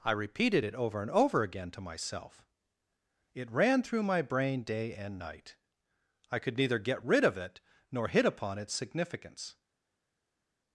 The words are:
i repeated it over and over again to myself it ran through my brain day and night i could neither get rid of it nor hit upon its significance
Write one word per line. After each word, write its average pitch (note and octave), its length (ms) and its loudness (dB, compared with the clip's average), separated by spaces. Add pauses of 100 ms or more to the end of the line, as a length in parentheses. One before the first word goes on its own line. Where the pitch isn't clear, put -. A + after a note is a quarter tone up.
i A2+ 80 2
repeated A2 540 2
it G2+ 120 -4
over A2 260 -2
and G#2 100 -4
over G3+ 320 4
again F#2 300 -6
to - 80 -12
myself - 640 -10 (880)
it B2+ 160 -10
ran A#3 320 4
through A3+ 200 -2
my F#3+ 180 2
brain C3 420 0
day A2 320 -4
and G2+ 240 -8
night D#2+ 400 -12 (720)
i A#2+ 100 -2
could A#2+ 180 -4
neither B2 200 2
get A2+ 280 -2
rid A#3 200 4
of G2 140 4
it F#2 220 -10 (300)
nor A#2 180 -2
hit A#3+ 180 4
upon G2+ 320 -2
its G#2 160 -8
significance - 800 -8 (1200)